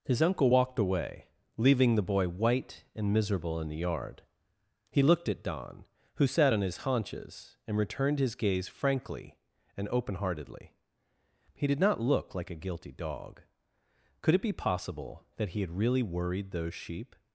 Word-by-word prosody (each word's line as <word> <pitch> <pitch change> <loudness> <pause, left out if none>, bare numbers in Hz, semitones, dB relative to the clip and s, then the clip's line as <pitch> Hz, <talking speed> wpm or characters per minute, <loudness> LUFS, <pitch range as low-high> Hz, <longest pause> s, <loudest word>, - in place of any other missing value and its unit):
His 125 0 +1
uncle 160 -6 +4
walked 130 0 +4
away, 95 -4 -1 0.3
leaving 125 -1 +6
the 105 - +3
boy 95 -1 +1
white 115 +8 -1
and 105 -2 -1
miserable 95 -7 0
in 80 - -4
the 75 +2 -6
yard. 85 -2 -4 0.7
He 140 - +5
looked 170 0 +5
at 105 - -2
Don, - - -7 0.3
who 140 - +4
sat 140 -1 +5
on 105 - +2
his 95 -3 -2
haunches 125 -6 -4
and 105 -1 -2
returned 135 +7 0
his 130 -4 +1
gaze 95 -5 0
frankly 135 -2 -3 0.4
and 100 +1 -5
open 125 -5 -1
heartedly. 90 -6 -6 0.8
He 145 - 0
did 140 0 +1
not 205 +2 +4
look 125 +5 +1
like 90 0 -5
a 85 - -7
guilty 85 +1 -7
dog. - - -8 0.8
Could 160 - +4
it 190 - +4
be 220 - 0
possible 90 - -4
that 105 -4 -2
he 100 +4 -3
had 90 -1 -5
really 125 +4 +3
worried 90 0 -3
those 85 -1 -4
sheep? - - -9
105 Hz, 170 wpm, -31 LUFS, 90-130 Hz, 0.8 s, leaving